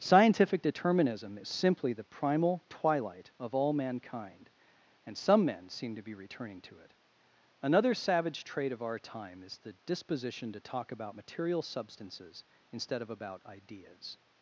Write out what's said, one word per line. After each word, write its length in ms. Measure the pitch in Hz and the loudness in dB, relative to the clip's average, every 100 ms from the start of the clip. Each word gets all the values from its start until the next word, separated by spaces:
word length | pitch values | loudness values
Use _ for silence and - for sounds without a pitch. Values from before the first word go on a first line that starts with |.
Scientific 600 | - 185 220 196 196 190 | 10 10 10 8 4 4
determinism 720 | 156 - 175 180 135 107 104 104 | 0 0 2 4 4 0 -8 -12
is 100 | 95 | -10
simply 460 | - 185 185 127 | 2 2 4 0
the 100 | 110 | -4
primal 600 | 107 - 143 151 170 175 _ | -10 -4 0 2 2 0 _
twilight 600 | - 156 147 107 90 - _ | 0 2 2 -2 -10 -20 _
of 160 | 120 | -4
all 200 | 135 143 | 0 2
mankind; 760 | 147 131 123 - 120 101 92 - _ _ _ _ _ | 2 -2 -6 -8 -10 -10 -16 -20 _ _ _ _ _
and 120 | - 104 | -14 -4
some 280 | - 214 | 4 6
men 240 | 160 90 90 | 6 0 -12
seem 280 | - 123 110 | -10 -8 -10
to 40 | |
be 140 | 107 | -12
returning 460 | 101 98 - 117 95 | -14 -14 -12 -12 -12
to 180 | - 85 | -18 -20
it. 160 | - _ _ _ _ _ _ _ | -20 _ _ _ _ _ _ _
Another 320 | 139 175 247 | 4 4 4
savage 500 | 226 - 170 165 143 | 2 2 2 0 -6
trait 260 | - - 139 | -8 -4 -4
of 100 | 117 | -4
our 160 | 117 113 | -6 -6
time 460 | - 117 98 92 | -8 -12 -12 -14
is 160 | 92 - | -16 -16
the 140 | 113 98 - | -16 -14 -6
disposition 680 | 175 - 147 120 - 117 | -6 -2 -4 -4 -6 -8
to 80 | 104 | -8
talk 320 | - 127 117 | -8 -8 -6
about 260 | 113 107 101 | -8 -10 -12
material 460 | - - 170 170 | -12 -6 -2 -2
substances 800 | - 131 107 - 101 - 87 - _ _ _ | -4 -8 -10 -14 -16 -16 -16 -20 _ _ _
instead 320 | 120 - 123 | -12 -6 -6
of 80 | 110 | -6
about 340 | 104 104 95 | -10 -10 -12
ideas. 720 | - 98 98 101 87 90 90 - _ _ | -16 -20 -18 -18 -18 -18 -18 -18 _ _